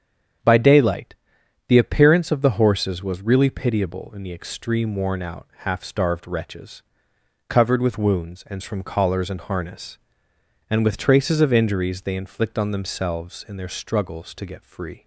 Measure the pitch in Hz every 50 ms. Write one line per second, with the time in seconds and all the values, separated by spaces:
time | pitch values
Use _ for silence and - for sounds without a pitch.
0 | _ _ _ _ _ _ _ _ _ 117 113 117 113 139 143 147 123 107 95 98
1 | - _ - _ _ _ _ _ _ _ _ _ _ _ 123 120 113 _ - -
2 | 147 151 165 180 165 - 156 135 135 135 101 98 113 104 98 - - 95 90 90
3 | 95 95 92 92 98 110 123 131 139 135 - - - 123 110 107 98 85 - -
4 | 85 - 107 101 98 92 87 85 - - - - - 117 117 113 113 110 104 98
5 | 95 95 95 92 90 85 85 - - _ _ _ - 98 92 - - - - -
6 | 92 87 87 87 - 90 87 82 82 - - - 95 104 - - _ _ _ _
7 | _ _ _ _ _ _ _ _ _ _ - 123 117 110 123 123 123 123 - 104
8 | 104 104 98 90 82 85 87 - - - 101 95 - - 101 98 92 - - 104
9 | 98 90 92 92 90 85 98 87 - - 101 92 85 85 - - - - - _
10 | _ _ _ _ _ _ _ _ _ _ _ _ _ _ 110 110 110 107 - -
11 | - - 135 139 - - 160 151 156 139 123 113 113 104 101 92 90 90 92 95
12 | _ 98 95 95 95 - - - 113 110 _ 113 104 104 104 98 95 - - -
13 | 95 87 85 82 85 90 - - - - 101 95 92 90 - - - - 113 107
14 | 98 92 87 82 82 - - - 98 90 92 85 _ _ _ - 90 80 87 117
15 | _